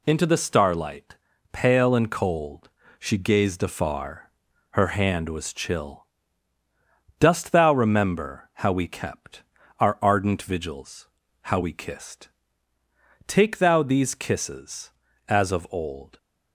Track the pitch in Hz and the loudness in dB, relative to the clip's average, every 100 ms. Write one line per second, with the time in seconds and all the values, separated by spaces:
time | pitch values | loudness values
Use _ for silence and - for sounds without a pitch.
0 | - 156 170 165 - 117 98 85 78 73 | 0 2 2 0 2 4 4 2 -4 -10
1 | _ - _ _ _ - 127 127 127 120 | _ -20 _ _ _ 0 2 4 4 2
2 | 113 - 95 82 73 73 _ _ _ _ | 0 -2 -4 -4 -8 -14 _ _ _ _
3 | - 104 90 104 101 87 95 - 78 71 | -4 -2 2 2 2 0 -6 -2 -4 -4
4 | 69 - - _ _ _ _ - 92 104 | -8 -14 -20 _ _ _ _ 0 0 2
5 | 98 87 82 78 - - - 85 71 78 | 0 0 -4 -8 -10 -10 -4 -4 -6 -14
6 | _ _ _ _ _ _ _ _ _ _ | _ _ _ _ _ _ _ _ _ _
7 | _ _ 151 170 - 175 160 139 110 104 | _ _ 2 2 2 4 4 4 2 2
8 | 98 85 71 69 _ - 104 92 85 - | 0 -2 -8 -14 _ -4 -2 -2 -4 -8
9 | 80 - _ - _ _ _ _ 107 - | -12 -14 _ -20 _ _ _ _ 0 4
10 | 101 101 101 98 - 90 82 69 - - | 2 4 2 -2 -4 -6 -6 -12 -16 -20
11 | _ _ _ _ - 95 87 - - 71 | _ _ _ _ -4 -2 -2 -8 -14 -14
12 | - - - _ _ _ _ _ _ _ | -16 -20 -20 _ _ _ _ _ _ _
13 | _ _ - - 214 - 180 165 135 135 | _ _ -2 2 2 2 2 4 2 0
14 | 131 - - 104 - 67 67 - - _ | 0 -4 -4 -4 -4 -12 -14 -16 -16 _
15 | _ _ - 104 92 90 - 90 78 69 | _ _ 0 0 2 -2 -4 -6 -6 -10
16 | 69 - _ _ _ | -16 -20 _ _ _